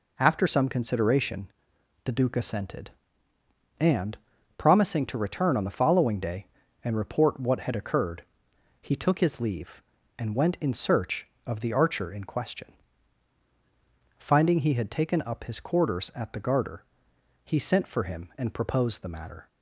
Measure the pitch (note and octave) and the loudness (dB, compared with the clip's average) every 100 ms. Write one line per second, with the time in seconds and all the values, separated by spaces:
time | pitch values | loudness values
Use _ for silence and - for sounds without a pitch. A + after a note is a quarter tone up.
0 | _ - C3+ - F3+ C#3+ C3 C3 A2+ A#2 | _ 2 2 4 2 2 2 0 -2 2
1 | A2 C3+ - F#2+ F#2+ _ _ _ _ _ | 4 4 0 -8 -10 _ _ _ _ _
2 | - A#2+ B2+ B2+ - G#2+ G2 - - _ | -4 0 2 0 -2 -4 -6 -10 -14 _
3 | _ _ _ _ _ _ _ _ E3 B2 | _ _ _ _ _ _ _ _ 2 2
4 | G2+ - _ _ _ - D3+ G3 G3+ D#3 | -2 -8 _ _ _ 2 6 6 4 0
5 | C3 A#2+ G#2 - F#3 B2 G2 - B2+ F3+ | -2 -2 -4 0 2 2 -2 2 4 4
6 | C3 G#2 F2 F#2 - _ _ _ B2 A2 | 2 0 -4 -6 -10 _ _ _ -4 -2
7 | G#2 - D#3 - B2+ B2+ - A2+ - D3 | -2 2 2 2 -2 0 -2 -6 -2 0
8 | F2+ E2+ - _ _ _ _ _ - C#3+ | 0 -6 -16 _ _ _ _ _ -4 0
9 | - F#3 E3 - A#2 F2 - - _ _ | 0 2 0 0 -4 -4 -10 -18 _ _
10 | _ - A2+ G#2+ E3 F3 C#3+ A#2 - D3+ | _ -8 -4 0 0 0 -4 -2 2 2
11 | F2+ - - _ - G#2+ A#2 A2+ E3 - | 2 -8 -10 _ -8 -4 -2 2 2 0
12 | F2 G2+ G2+ A#2+ A#2 - - _ _ _ | -6 -8 -6 -6 -6 -12 -16 _ _ _
13 | _ _ _ _ _ _ _ _ _ _ | _ _ _ _ _ _ _ _ _ _
14 | _ _ - C#3+ D#3+ F3 C#3+ B2 G#2 - | _ _ 2 4 4 2 2 0 -2 -4
15 | D#3 E3+ A#2 A#2 - A2+ - F3 D3+ F2+ | -2 -2 -4 -8 -8 -10 -2 0 0 -2
16 | - B2+ A2+ G#2+ B2 C3+ D#2+ D#2+ _ _ | -6 -8 -8 -6 -2 0 -2 -10 _ _
17 | _ _ _ _ - D3+ - F#3+ - B2 | _ _ _ _ -4 -4 2 0 0 -4
18 | F2 E2+ F2 - A#2+ - G#2+ C3 A#2+ - | -4 -8 -12 -6 -6 -4 -2 0 0 -2
19 | F2+ D#2+ E2 E2+ - _ | -6 -10 -12 -14 -20 _